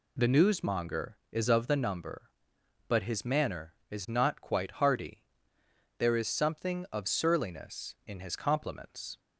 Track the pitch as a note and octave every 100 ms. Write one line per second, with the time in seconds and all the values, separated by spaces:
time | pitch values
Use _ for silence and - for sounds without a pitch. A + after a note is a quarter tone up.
0 | _ - B2 C3+ G3 G3+ G2+ F#2 E2+ E2
1 | - - _ A2+ A2 A#2 B2 C#3+ A#2 F2+
2 | E2 - _ _ _ _ _ _ _ A#2
3 | G2 A2+ B2 C#3 C3 E2+ D#2+ _ _ G#2
4 | A#2 A#2 C3+ - - G2 F#2+ - C#3+ C3
5 | E2 - _ _ _ _ _ _ _ _
6 | A#2+ A#2 A2+ - D3+ D#3+ F#3 F3+ F3+ G#2+
7 | G2 - E3 E3+ G2+ D#2+ - - - -
8 | - F#2+ F#2 - C#3+ D3+ - D2 - -
9 | - - _